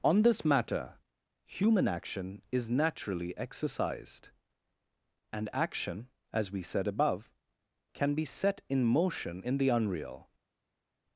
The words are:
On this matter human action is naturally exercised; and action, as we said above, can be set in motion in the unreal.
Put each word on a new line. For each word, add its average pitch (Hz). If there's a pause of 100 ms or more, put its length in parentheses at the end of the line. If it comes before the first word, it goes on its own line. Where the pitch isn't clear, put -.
On 196
this 233
matter 110 (480)
human 202
action 92 (100)
is 120
naturally 110
exercised; 85 (1000)
and 107
action, 104 (220)
as 101
we 95
said 95
above, 107 (600)
can 143
be 156
set -
in 131
motion 113
in 127
the 135
unreal. 85 (880)